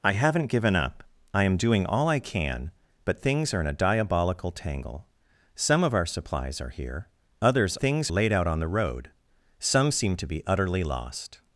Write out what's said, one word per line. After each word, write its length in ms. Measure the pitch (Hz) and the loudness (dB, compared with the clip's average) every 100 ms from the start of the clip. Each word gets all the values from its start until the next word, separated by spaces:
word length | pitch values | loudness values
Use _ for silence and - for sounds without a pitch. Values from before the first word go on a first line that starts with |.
"I 100 | 101 | 2
haven't 340 | 101 151 165 139 | 4 2 2 0
given 280 | 123 110 | 2 4
up; 280 | 92 67 - - _ _ | 2 0 -6 -20 _ _
I 100 | 98 | 2
am 140 | 98 92 | 4 4
doing 280 | 117 110 | 4 2
all 240 | 92 113 156 | 2 0 0
I 100 | 147 | 0
can, 520 | - 98 73 62 69 _ _ _ | -2 -4 -4 -4 -8 _ _ _
but 180 | - - | -4 -2
things 320 | 139 143 156 | 0 0 0
are 60 | 92 | -2
in 80 | 78 | -2
a 60 | |
diabolical 760 | 76 92 110 104 87 87 90 90 | 0 2 2 2 2 0 -2 -6
tangle. 560 | - - 69 64 64 - _ _ _ _ - | -8 -6 -6 -8 -12 -16 _ _ _ _ -6
Some 280 | - 151 | 2 4
of 100 | 175 | 4
our 120 | 110 85 | 2 0
supplies 560 | - - 71 67 67 | -6 -4 -6 -4 -8
are 80 | 64 | -10
here; 400 | - 64 69 - _ _ _ | -8 -8 -8 -12 _ _ _
others 340 | 117 127 95 - | 2 4 0 0
things 320 | 135 151 151 | 0 0 0
laid 240 | 87 110 | 0 2
out 140 | 98 85 | 2 2
on 120 | 80 | 0
the 80 | 80 | 0
road; 440 | 104 87 62 - _ _ _ _ _ | -2 -2 -4 -12 _ _ _ _ _
some 320 | - 135 143 | 0 2 2
seem 260 | - 107 90 | 0 0 -2
to 100 | 73 | -4
be 160 | 82 - | -6 0
utterly 360 | 95 95 92 | 0 2 0
lost. 580 | 80 64 60 - - - _ | -2 -4 -8 -12 -16 -20 _